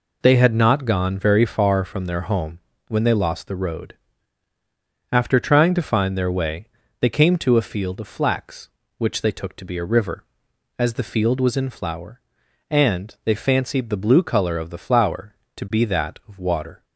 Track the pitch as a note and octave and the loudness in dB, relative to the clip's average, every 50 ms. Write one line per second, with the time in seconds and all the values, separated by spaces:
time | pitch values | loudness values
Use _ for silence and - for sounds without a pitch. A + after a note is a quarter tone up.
0 | _ _ _ _ - B2+ C3 B2 B2+ B2 A2 A2+ A2+ A2+ C3 D3 C#3 A#2 G2+ F2+ | _ _ _ _ 2 4 6 6 4 4 4 4 4 4 4 2 0 -2 0 0
1 | F#2 F#2 F#2+ G2 - G#2 G#2 G#2+ A#2+ - - - G#2 G2+ G2 F#2+ F#2 - - G2 | 0 -2 -2 0 2 4 4 4 4 2 2 0 2 2 2 2 0 -2 -6 -6
2 | F#2 F2 F2 F2 F2+ F#2 G#2+ F2+ D#2+ D#2+ F2 F2 _ _ _ _ _ _ A2+ G#2+ | -4 -4 -4 -4 -2 -2 -2 -2 -2 -6 -10 -16 _ _ _ _ _ _ -2 0
3 | A2+ A#2 A2+ G#2 F#2+ E2+ E2 - - - G2 F#2 F#2+ F2 E2 - - - - _ | 2 2 2 2 0 0 -2 -4 -6 -10 -6 -4 -4 -4 -6 -8 -10 -14 -20 _
4 | _ _ _ _ _ _ _ _ _ _ _ _ _ _ _ _ _ _ _ _ | _ _ _ _ _ _ _ _ _ _ _ _ _ _ _ _ _ _ _ _
5 | _ _ - B2 A#2+ - - B2 - - D3 D3 D#3+ F3+ F3+ F3 D#3 - - G#2 | _ _ -2 -2 0 2 0 0 2 4 4 4 4 4 2 -2 -2 0 0 0
6 | F#2+ F#2+ F#2+ F#2+ F#2 F#2 F2+ F#2 E2 D#2 D#2 E2+ G#2+ _ _ _ _ _ _ _ | 0 0 -2 -2 -2 -2 -2 -2 -2 -2 -4 -6 -12 _ _ _ _ _ _ _
7 | - A#2+ - - D3+ E3+ F3+ E3+ - C3 A#2+ A2+ G#2+ - - G#2 F#2+ F#2 F#2 G#2+ | -2 -2 2 2 2 2 2 0 2 2 2 2 2 -2 -6 -4 -4 -4 -6 -8
8 | G#2 - - - D3+ B2+ G2+ - _ - - - - _ _ _ _ _ _ _ | -12 -14 -6 -4 -2 -2 -2 -4 _ -18 -20 -20 -20 _ _ _ _ _ _ _
9 | A2+ A2 - - - A2 - - - F#2 - - F#2 F2+ F2+ E2+ F2 F#2 A2+ A#2 | -4 -4 -4 -2 -4 -4 -4 -4 -10 -10 -10 -12 -12 -8 -8 -8 -4 0 0 0
10 | G#2 F2+ D#2+ - _ _ _ _ _ _ _ _ _ _ _ - A#2+ A#2+ A2+ - | 2 0 -8 -10 _ _ _ _ _ _ _ _ _ _ _ -2 -2 -2 -2 -6
11 | A#2+ - - A2+ G#2+ A2+ A#2+ C3 B2+ B2+ A#2 C3+ C3+ C3 - - - E2+ E2 E2+ | -8 -4 -2 0 0 0 0 2 0 0 0 -2 -6 -6 -6 -8 -8 -6 -6 -8
12 | F2 G2 B2 _ _ _ _ _ _ _ _ _ _ _ D#3 D3 D3 A#2+ F#2 F2 | -12 -14 -18 _ _ _ _ _ _ _ _ _ _ _ 0 2 2 2 0 -2
13 | F#2+ A2 - _ _ A2+ G#2+ - - - C3 C3+ B2+ - - C3+ A#2+ A2 G#2+ F#2+ | -6 -10 -16 _ _ -2 -2 0 0 0 0 0 0 -2 -4 -4 -4 -2 -6 -4
14 | G#2 G#2+ B2+ D#3+ F3 - - G#2 F#2+ F2 E2 E2 E2 E2 E2+ E2 - - B2+ A#2+ | 2 4 4 4 2 2 -2 0 0 0 -2 -4 -6 -8 -10 -14 -2 0 2 2
15 | G#2+ F2 E2 - G#2 G#2+ _ _ _ _ _ - - G2+ - A2 A#2 G#2+ G2 E2 | 2 2 -2 -6 -12 -18 _ _ _ _ _ -10 -8 -4 0 0 0 0 0 -2
16 | D2+ D#2 - - _ - G2+ F#2 F2+ F2+ E2+ D#2 D#2 D#2 - _ _ _ _ | -2 -4 -10 -16 _ -20 -16 -8 -4 -4 -4 -4 -4 -10 -16 _ _ _ _